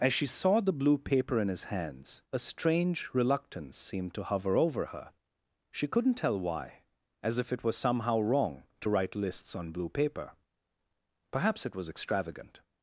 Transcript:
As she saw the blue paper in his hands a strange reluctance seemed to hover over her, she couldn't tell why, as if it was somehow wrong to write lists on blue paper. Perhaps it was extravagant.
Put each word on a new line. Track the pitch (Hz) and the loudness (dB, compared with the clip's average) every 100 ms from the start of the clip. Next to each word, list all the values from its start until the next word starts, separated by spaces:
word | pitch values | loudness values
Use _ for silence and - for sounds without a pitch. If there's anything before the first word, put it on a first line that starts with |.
As | 131 | 2
she | - | 2
saw | 139 - 185 214 | 0 2 4 4
the | 196 | 2
blue | 147 139 143 | 2 4 4
paper | - 135 127 120 | 4 2 4 2
in | 101 | 2
his | 92 | -2
hands | - 98 80 65 65 - _ | -2 -2 -4 -8 -14 -14 _
a | 127 | -4
strange | - - 165 165 180 170 - | -4 0 2 2 0 -2 -2
reluctance | 127 123 139 _ 87 71 - | 0 2 0 _ -12 -10 -8
seemed | - 95 92 | -6 -4 -4
to | 107 | -6
hover | 92 101 98 104 | -2 -2 2 2
over | 165 127 80 | 2 0 -4
her, | 76 - _ _ _ _ _ _ | -6 -12 _ _ _ _ _ _
she | - | -4
couldn't | 143 233 247 | 0 2 2
tell | 240 143 101 | 2 2 2
why, | 87 80 67 - _ _ _ _ | 0 -2 -6 -14 _ _ _ _
as | 113 120 | -2 0
if | 123 | 0
it | 127 | 0
was | 113 110 | 0 2
somehow | 127 123 113 113 | 2 2 2 2
wrong | 107 139 101 67 - _ | 2 2 0 -4 -16 _
to | 107 | 0
write | 101 95 104 | 2 0 -2
lists | 101 - - 92 | -2 -4 -8 -8
on | 85 | -6
blue | 82 85 | -4 -4
paper. | - 147 - 73 - _ _ _ _ _ _ _ _ _ | -2 -2 -2 -12 -14 _ _ _ _ _ _ _ _ _
Perhaps | 131 196 214 | 0 0 0
it | 120 | -4
was | 95 82 | -4 -4
extravagant. | - - 101 82 80 - - _ _ | -6 0 0 0 -8 -14 -20 _ _